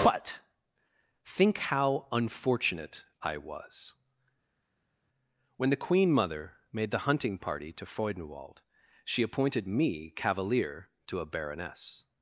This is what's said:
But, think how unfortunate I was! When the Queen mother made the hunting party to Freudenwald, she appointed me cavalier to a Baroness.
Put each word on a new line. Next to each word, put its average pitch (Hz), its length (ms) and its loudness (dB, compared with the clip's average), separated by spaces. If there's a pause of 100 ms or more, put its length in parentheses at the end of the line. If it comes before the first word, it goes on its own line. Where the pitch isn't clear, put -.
But, - 360 2 (840)
think - 360 4
how 139 520 2
unfortunate 117 920 0 (180)
I 78 160 -2
was! - 580 -10 (1600)
When 131 140 4
the 135 60 6
Queen 185 360 4
mother 82 460 2 (140)
made 110 200 -2
the 107 80 0
hunting 123 380 0
party 76 340 -6
to - 120 -12
Freudenwald, 87 800 -6 (420)
she - 200 0
appointed 131 420 0
me 92 440 -2
cavalier 95 800 -2 (160)
to 92 140 -4
a 78 60 -4
Baroness. 78 840 -8 (140)